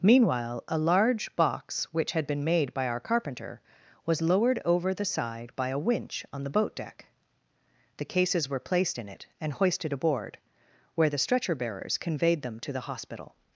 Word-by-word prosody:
Meanwhile 125 - +5
a 160 - 0
large 200 +8 +3
box 165 -4 +1
which 160 -1 0
had 160 -2 0
been 145 0 -2
made 160 -4 +2
by 130 -1 -1
our 120 0 -2
carpenter 190 - -3 0.4
was 165 -1 +1
lowered 210 +9 +4
over 180 +2 +2
the 205 - -3
side 115 -8 -3
by 130 -1 -1
a 135 +1 -1
winch 235 +10 -1
on 140 -1 -6
the 140 - -4
boat 210 +9 +1
deck; - - -10 0.9
the - - -4
cases 180 -5 +2
were 135 -2 -2
placed 180 +3 0
in 110 - -7
it 100 - -14
and 155 -2 -3
hoisted 180 -4 +1
aboard, 140 -4 -1 0.6
where 160 -2 +4
the 145 - -2
stretcher 250 - +2
bearers 120 -9 -3
conveyed 170 -1 +1
them 120 -4 -7
to 140 - -5
the 130 -2 -5
hospital. - - -9
160 Hz, 180 wpm, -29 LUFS, 130-180 Hz, 0.9 s, Meanwhile